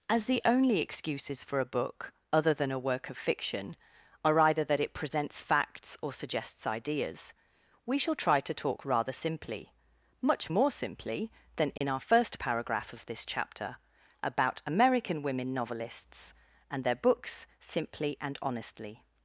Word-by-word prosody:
As 225 0 +3
the 255 +1 +2
only 245 -2 +5
excuses 140 -3 -2
for 140 - -2
a 130 -1 -1
book 120 -1 -3 0.2
other 155 0 +6
than 145 -2 -1
a 130 - -2
work 130 0 -2
of - - -10
fiction - - -2 0.5
are 155 +1 +6
either 155 0 +6
that 145 -1 +2
it - - -1
presents 150 -1 -2
facts - - +1
or - - -4
suggests - - -3
ideas, 130 +7 -3 0.5
we 260 +4 +1
shall 320 +3 +3
try 145 - +4
to 160 - -4
talk - - -3
rather 130 -2 +1
simply 160 +4 -4 0.5
(much 270 - +2
more 230 - +5
simply 225 -5 -3 0.2
than 155 -3 +2
in 140 - -4
our 135 -1 -1
first 230 -1 +5
paragraph 120 -2 -2
of - - -15
this - - -3
chapter) - - -4 0.4
about - - +1
American 215 - +4
women 130 -2 -2
novelists 120 -2 -4 0.4
and 135 -2 -4
their 125 -1 +2
books 250 - +2
simply 145 -1 -2
and 140 -1 -5
honestly. 115 -3 -6
145 Hz, 155 wpm, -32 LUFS, 130-195 Hz, 0.5 s, other